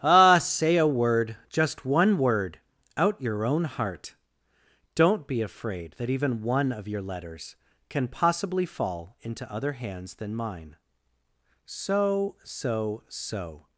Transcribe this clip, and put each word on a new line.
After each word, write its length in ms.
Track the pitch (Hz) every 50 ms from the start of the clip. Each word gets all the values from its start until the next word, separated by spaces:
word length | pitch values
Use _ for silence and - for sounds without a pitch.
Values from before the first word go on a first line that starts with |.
| -
"'Ah, 360 | 147 170 185 185 185 180 170
say 380 | - - - - 160 160 175
a 100 | 170 160
word, 500 | 151 139 120 120 117 117 117 117 110 110 - _ _
just 360 | - 160 160 151 - - -
one 320 | 127 139 160 185 214 208
word, 420 | 160 131 123 113 104 95 90 - - _ _ _ _ _ _ _
out 240 | - 160 208 208 -
your 240 | 135 117 107 104 107
own 200 | 120 143 165 175
heart. 500 | 139 - - 117 101 90 - - - - _ _ _ _ _ _ _ _ _ _ _ _ _ _ _ _
Don't 320 | - 160 175 214 196 143
be 140 | - 135 117
afraid 540 | 110 98 - - - 113 95 90 85 80 -
that 120 | - 123 120
even 320 | 131 131 143 135 120 113
one 300 | 107 117 123 135 139 131
of 160 | 123 107 95
your 140 | 104 104 101
letters 560 | 95 95 92 90 82 85 82 80 - - - _ _ _ _ _ _ _
can 180 | - 147 131
possibly 580 | 127 - - 170 170 170 - - 180 185 185 180
fall 520 | 160 - - 123 95 87 85 85 92 - _
into 300 | - 117 113 - 123 -
other 220 | 104 110 127 143 139
hands 420 | 120 120 104 95 90 92 92 -
than 200 | _ 107 101 107
mine.' 420 | 117 117 110 95 82 80 76 73 _ _ _ _ _ _ _ _ _ _ _ _ _ _ _ _ _ _
"So, 720 | - - - - - 196 202 202 202 196 196 202 196 - _ _
so, 600 | - - - - 127 113 110 110 107 104 113 _ _
so. 560 | - - - - - 101 90 82 78 73 _ _ _